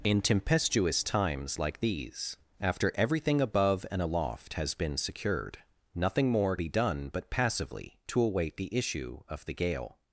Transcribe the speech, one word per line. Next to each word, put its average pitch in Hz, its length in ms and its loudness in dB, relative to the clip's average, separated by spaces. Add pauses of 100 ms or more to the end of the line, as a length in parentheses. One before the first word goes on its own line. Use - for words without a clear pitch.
In 104 200 4
tempestuous 104 800 2
times 78 560 0
like 78 200 -2
these, 78 560 -4 (240)
after 95 360 2
everything 147 440 2
above 98 520 4
and 92 100 0
aloft 80 540 -2
has 76 180 -2
been 76 240 -2
secured, - 640 -4 (340)
nothing 95 380 2
more 98 260 2
be 82 140 -2
done 73 400 -2
but - 200 -6
passively 78 760 -4
to 123 140 2
await 92 340 0
the 95 180 -6
issue 69 540 -4
of 76 160 -10
the 73 100 -8
gale. 73 440 -4 (160)